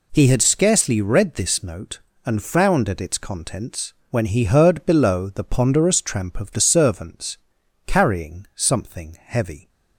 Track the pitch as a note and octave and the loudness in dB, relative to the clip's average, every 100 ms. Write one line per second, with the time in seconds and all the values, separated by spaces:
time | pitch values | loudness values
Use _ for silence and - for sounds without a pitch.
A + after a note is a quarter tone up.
0 | _ - C3+ B2+ - - G3+ A3 - A2 | _ 4 4 4 2 2 2 2 0 -2
1 | G2+ C#3+ G3+ - F#2 - F#2 E2 A2+ - | 2 2 2 -4 -4 -6 -6 -12 -14 -20
2 | _ _ - A2 - E3+ G3 D#3+ G2+ F#2 | _ _ -6 -6 -2 0 2 2 -2 -4
3 | F2+ - - F#2 D#2 F#2 B2 - - _ | -6 -8 -8 -12 -10 -10 -10 -10 -14 _
4 | _ - A2 A2+ A2 C3+ E3+ D#3+ - D#3+ | _ -2 0 0 2 6 4 4 0 2
5 | A2+ F2+ F#2+ - - - B2+ C#3+ E3+ F3+ | 4 0 -4 -8 -2 0 2 2 2 0
6 | - G#2 F#2 - G2+ C3 - E3+ C#3 F#2 | -4 -6 -6 -8 -8 -2 2 4 2 0
7 | E2+ - - - _ _ _ _ - F3+ | -12 -12 -14 -14 _ _ _ _ 0 2
8 | F3 F2+ D#2 E2+ G2+ - - A#2+ - - | 2 0 -8 -14 -20 -6 -2 -2 -4 -16
9 | D#2+ E2 _ A#2+ F2+ D2 _ _ _ | -16 -18 _ -6 -6 -10 _ _ _